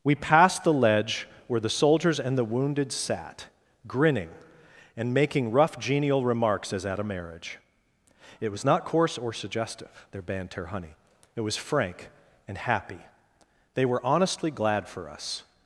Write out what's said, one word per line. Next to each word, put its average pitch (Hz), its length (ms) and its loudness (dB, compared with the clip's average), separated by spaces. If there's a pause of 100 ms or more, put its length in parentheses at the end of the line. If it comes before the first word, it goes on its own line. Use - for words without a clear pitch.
We 143 120 6
passed 170 480 6
the 165 100 4
ledge 110 540 2 (200)
where 117 120 0
the 107 100 -2
soldiers 160 500 4
and 127 180 -2
the 127 60 2
wounded 135 480 -2
sat, - 560 -6 (400)
grinning 120 420 0 (680)
and 120 160 -4
making 135 380 0
rough, 147 280 2
genial 135 460 0
remarks 117 480 0
as 92 120 -6
at 95 140 -4
a 104 40 -4
marriage. 87 560 -10 (800)
It 110 100 -4
was 101 160 -8
not 143 200 4
coarse 160 320 0
or 117 160 -6
suggestive, - 760 -8
their 98 100 -10
banter 92 460 -8
honey; 87 280 -10 (400)
it 120 60 -6
was 107 140 -4
frank - 540 -4 (380)
and 98 100 -10
happy. 101 420 -2 (760)
They 131 100 2
were 123 200 0
honestly 165 460 0
glad 107 360 0
for 82 220 -12
us. - 340 -12 (220)